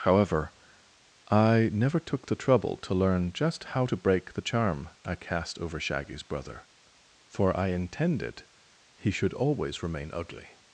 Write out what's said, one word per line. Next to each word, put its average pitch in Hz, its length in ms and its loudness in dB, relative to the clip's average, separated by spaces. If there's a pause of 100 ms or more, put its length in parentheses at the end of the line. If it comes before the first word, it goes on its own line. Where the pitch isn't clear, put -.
However, 90 500 4 (760)
I 110 420 6
never 127 280 2
took - 260 -6
the 110 100 -2
trouble - 420 2
to - 180 -4
learn 92 380 2
just - 320 -4 (100)
how 127 100 0
to 127 140 -2
break 92 360 2
the - 80 -6
charm 87 500 -2 (140)
I 90 100 -4
cast - 420 -6
over 82 220 -6
Shaggy's 71 420 -6
brother, 67 460 -10 (600)
for 95 300 2
I 95 120 0
intended 92 760 -2 (540)
he - 120 0
should 95 240 0
always 113 480 -2
remain 80 320 -6
ugly." - 440 -12 (160)